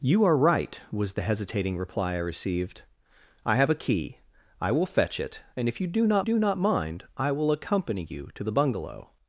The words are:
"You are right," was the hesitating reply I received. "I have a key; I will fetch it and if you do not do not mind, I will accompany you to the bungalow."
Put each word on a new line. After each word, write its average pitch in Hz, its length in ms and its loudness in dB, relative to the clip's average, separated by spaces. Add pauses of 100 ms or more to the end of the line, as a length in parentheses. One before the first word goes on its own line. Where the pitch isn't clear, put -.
"You 180 200 4
are 175 120 6
right," 139 460 2 (120)
was 104 220 -2
the 95 120 -2
hesitating 98 500 0
reply 90 360 -2
I 90 60 -2
received. 90 640 -2 (640)
"I 110 120 2
have 139 120 4
a 156 60 2
key; 90 440 -2 (420)
I 90 100 0
will 160 160 2
fetch - 320 0
it - 220 -6 (160)
and 120 100 -2
if 120 140 -2
you 180 80 -2
do 220 180 2
not 202 180 2
do 220 180 0
not 208 180 0
mind, 107 500 -2 (120)
I 139 140 0
will 151 200 0
accompany 98 520 -2
you 73 320 -8
to - 80 -8
the 107 80 -2
bungalow." 104 580 -2 (180)